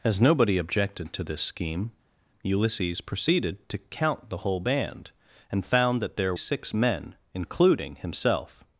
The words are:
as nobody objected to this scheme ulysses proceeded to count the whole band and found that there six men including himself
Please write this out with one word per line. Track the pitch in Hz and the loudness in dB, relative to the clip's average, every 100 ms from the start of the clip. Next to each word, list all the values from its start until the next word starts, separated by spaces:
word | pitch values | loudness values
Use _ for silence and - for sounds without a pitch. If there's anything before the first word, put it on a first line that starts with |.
as | 117 98 | 0 6
nobody | 123 156 107 92 | 6 6 4 2
objected | 82 104 98 - 80 | 0 0 -2 -4 -8
to | - | -6
this | 82 76 | -6 -2
scheme | - - 85 80 113 - _ _ _ _ | -4 -2 -4 -2 -6 -10 _ _ _ _
ulysses | 98 95 110 - 90 85 | -2 2 0 0 -2 -4
proceeded | - 104 - 180 90 95 _ | -6 -4 0 0 0 -6 _
to | - | -10
count | _ - 156 139 107 | _ -2 -2 -2 -8
the | 87 | -4
whole | 101 92 | -2 -2
band | 101 139 - - - _ _ - _ | 0 -2 -4 -8 -18 _ _ -20 _
and | 101 | -4
found | - 123 123 123 | 2 2 2 0
that | 104 - | -2 -2
there | 95 | -2
six | 90 - 139 - | 0 -2 -4 -2
men | 107 120 87 - - _ | 0 0 0 -8 -16 _
including | 92 87 - 180 143 71 69 | -8 -8 4 4 4 -2 -8
himself | 87 - 123 82 - - - | -6 -2 0 0 -4 -20 -20